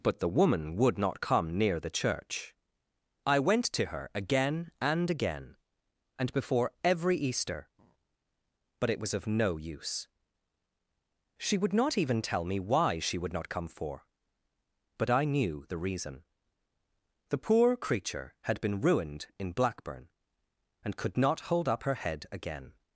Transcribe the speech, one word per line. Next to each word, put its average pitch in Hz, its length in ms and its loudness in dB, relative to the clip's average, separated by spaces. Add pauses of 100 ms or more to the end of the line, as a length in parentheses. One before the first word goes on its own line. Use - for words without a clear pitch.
But - 160 0
the 90 100 2
woman 90 460 2
would 107 220 4
not 98 240 0
come 87 360 0
near 98 220 4
the 80 120 -6
church. - 640 -4 (720)
I 143 140 4
went 208 340 4
to 98 140 2
her 69 280 -8
again 135 560 0 (100)
and 160 280 0
again; 80 480 -2 (600)
and 127 160 -2
before 127 380 0 (120)
every 180 340 2
Easter; 120 520 -4 (1080)
but 120 100 0
it 110 100 -2
was - 140 -4
of 101 140 -4
no 107 300 0
use. 78 500 -8 (1300)
She - 200 0
would 185 160 0
not 254 240 2
even 123 240 2
tell 90 240 -2
me 98 140 0
why 110 400 2
she 85 180 -2
would 85 160 -4
not 82 160 -4
come; 85 180 -4
for 73 380 -8 (920)
but 123 120 0
I 131 160 4
knew 104 440 0
the 90 80 -4
reason. 82 460 -6 (1040)
The 139 80 2
poor 233 380 6
creature 85 680 -4
had - 200 -2
been 101 200 0
ruined 90 460 0 (120)
in 95 120 -4
Blackburn, 71 580 -4 (720)
and 104 140 -4
could 110 200 -4
not 135 240 2
hold 170 260 0
up 117 160 -2
her 135 120 0
head 80 360 -6
again. 76 420 -10 (220)